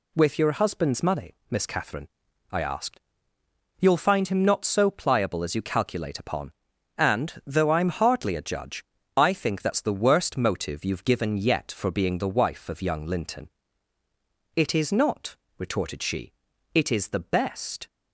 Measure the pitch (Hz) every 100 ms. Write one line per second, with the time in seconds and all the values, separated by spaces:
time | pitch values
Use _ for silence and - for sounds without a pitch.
0 | _ - 151 - 156 147 208 - 156 123
1 | 175 180 85 _ _ - - 90 - 76
2 | 71 _ _ _ _ 92 73 67 - _
3 | _ _ _ _ _ _ _ _ 185 175
4 | - 196 190 190 190 202 - - 202 -
5 | - 120 95 85 85 - - 120 101 87
6 | 73 - - 73 71 _ _ _ _ -
7 | 147 107 151 - - 143 156 165 180 -
8 | 226 254 104 80 - 71 67 - _ _
9 | _ - 156 196 117 98 - - 110 98
10 | 117 160 - 135 117 92 - 73 95 95
11 | - 123 110 104 107 95 - - 98 87
12 | 92 90 98 107 101 - - 80 90 78
13 | 78 90 80 - - _ _ _ _ _
14 | _ _ _ _ _ - 151 160 151 208
15 | 285 - - - _ _ 90 104 85 73
16 | - 78 58 _ _ _ _ 160 - 107
17 | - 98 - 190 262 - - - - _
18 | _